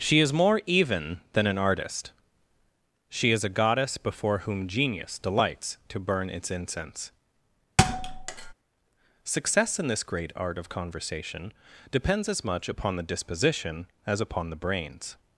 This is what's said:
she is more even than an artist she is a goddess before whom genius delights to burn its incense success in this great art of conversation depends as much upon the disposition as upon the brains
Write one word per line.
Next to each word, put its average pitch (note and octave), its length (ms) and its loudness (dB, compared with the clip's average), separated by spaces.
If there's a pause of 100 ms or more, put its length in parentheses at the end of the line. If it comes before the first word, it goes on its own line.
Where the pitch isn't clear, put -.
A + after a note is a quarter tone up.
she D3+ 140 6
is D3+ 160 6
more F#3+ 320 6
even G#2 560 2 (120)
than G#2+ 120 6
an G2 140 2
artist - 520 0 (960)
she - 220 0
is A2+ 140 4
a G2 120 -4
goddess A#2 440 2
before G#2 400 0
whom G2 280 -4
genius G#2+ 520 -4
delights F#2+ 580 0 (120)
to G#2 100 -6
burn F#2+ 280 -2
its F2+ 220 -8
incense E2+ 640 -8 (2000)
success - 560 2
in D#3 100 0
this G#2+ 140 0
great E2+ 320 -4
art F2 220 -2
of F2 140 -10
conversation E2 840 -6 (380)
depends F#3+ 360 0
as G3+ 160 -2
much F#2 280 0
upon F#2+ 260 -2
the F2 60 -2
disposition F2 840 -2 (220)
as G#2 120 2
upon F2+ 300 -2
the D#2+ 80 -8
brains D#2+ 600 -4 (180)